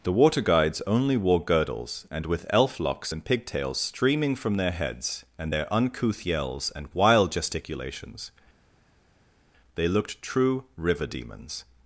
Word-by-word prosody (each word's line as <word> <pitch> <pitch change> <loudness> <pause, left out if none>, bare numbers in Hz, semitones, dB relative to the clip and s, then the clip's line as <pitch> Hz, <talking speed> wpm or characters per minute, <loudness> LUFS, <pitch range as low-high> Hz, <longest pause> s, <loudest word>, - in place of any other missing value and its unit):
The 90 - 0
water 155 - +6
guides 80 -2 +3
only 130 +6 +3
wore 90 -6 +2
girdles, 80 -6 -1
and 80 +1 -6
with 85 0 -3
elf - - +3
locks 65 - -3
and 80 0 -8
pigtails 70 - -2
streaming 140 +1 +1
from 110 -6 -2
their 90 -2 +1
heads, 65 -8 -5
and 80 -1 -6
their 75 +6 -2
uncouth 110 -3 0
yells 70 -7 -2
and 75 -1 -11
wild 100 -1 +6
gesticulations, - - -6 1.4
they 85 +1 0
looked 105 +3 -2
true 130 0 +1
river 85 +1 -1
demons. 60 -1 -10
90 Hz, 140 wpm, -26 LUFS, 80-120 Hz, 1.4 s, water